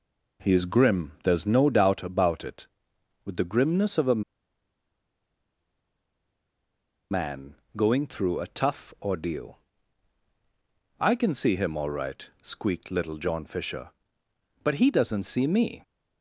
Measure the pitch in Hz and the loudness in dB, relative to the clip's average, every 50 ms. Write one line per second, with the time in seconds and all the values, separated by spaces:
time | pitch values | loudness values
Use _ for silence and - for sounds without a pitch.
0 | _ _ _ _ _ _ _ _ - 98 92 90 90 90 98 120 135 120 101 90 | _ _ _ _ _ _ _ _ 2 4 4 4 2 2 4 4 6 6 4 2
1 | 80 73 - _ - 92 87 85 - 104 110 127 139 147 117 113 98 95 98 - | -2 -6 -12 _ 2 2 2 2 2 2 4 4 4 4 4 4 4 4 2 0
2 | - 90 92 98 92 87 82 - - 65 - - - _ _ _ _ _ _ _ | -6 -4 0 2 2 2 0 -2 -8 -12 -12 -14 -20 _ _ _ _ _ _ _
3 | _ _ _ _ _ 98 92 - 92 85 101 117 131 156 170 185 202 202 - - | _ _ _ _ _ -8 -4 -4 -4 0 2 2 2 2 2 0 0 0 0 0
4 | 139 127 120 110 104 _ _ _ _ _ _ _ _ _ _ _ _ _ _ _ | 2 2 2 0 -2 _ _ _ _ _ _ _ _ _ _ _ _ _ _ _
5 | _ _ _ _ _ _ _ _ _ _ _ _ _ _ _ _ _ _ _ _ | _ _ _ _ _ _ _ _ _ _ _ _ _ _ _ _ _ _ _ _
6 | _ _ _ _ _ _ _ _ _ _ _ _ _ _ _ _ _ _ _ _ | _ _ _ _ _ _ _ _ _ _ _ _ _ _ _ _ _ _ _ _
7 | _ _ 98 92 80 73 69 67 67 71 73 _ _ _ _ - 104 107 120 139 | _ _ -4 -2 -2 -4 -8 -10 -12 -18 -20 _ _ _ _ 0 0 2 2 0
8 | 147 135 - - 98 90 87 71 85 - _ - 135 139 - - - - - _ | -2 -6 -6 -2 -2 -2 0 -2 -6 -6 _ -2 -2 -2 -2 -4 -18 -20 -20 _
9 | - 101 95 82 78 87 78 67 60 - - _ _ _ _ _ _ _ _ _ | -4 -4 -4 -4 -4 -6 -6 -6 -8 -12 -18 _ _ _ _ _ _ _ _ _
10 | _ _ _ _ _ _ _ _ _ _ _ _ _ _ _ _ _ _ _ _ | _ _ _ _ _ _ _ _ _ _ _ _ _ _ _ _ _ _ _ _
11 | - 170 247 240 247 202 143 - - 127 95 90 98 85 78 76 73 73 73 71 | 0 0 2 2 0 0 0 2 2 0 2 2 -2 -2 -2 -4 -4 -4 -4 -4
12 | 67 67 67 - - - _ _ _ - - _ - 107 90 - _ - 92 90 | -6 -6 -8 -12 -20 -20 _ _ _ -12 -10 _ -2 -2 -2 -2 _ -4 -4 -4
13 | 82 82 78 78 78 87 82 82 78 - - 90 82 - - 65 - - _ _ | -4 -4 -8 -4 -4 -4 -4 -4 -6 -8 -8 -8 -6 -6 -8 -10 -12 -14 _ _
14 | _ _ _ _ _ _ _ _ _ _ _ _ _ 147 147 147 240 277 233 160 | _ _ _ _ _ _ _ _ _ _ _ _ _ -4 0 2 2 4 4 2
15 | 120 - 110 101 95 - - 123 127 147 180 226 233 - - - - _ _ _ | 2 2 0 -4 -4 -2 -2 0 0 2 2 0 0 0 -4 -14 -20 _ _ _
16 | _ _ _ _ | _ _ _ _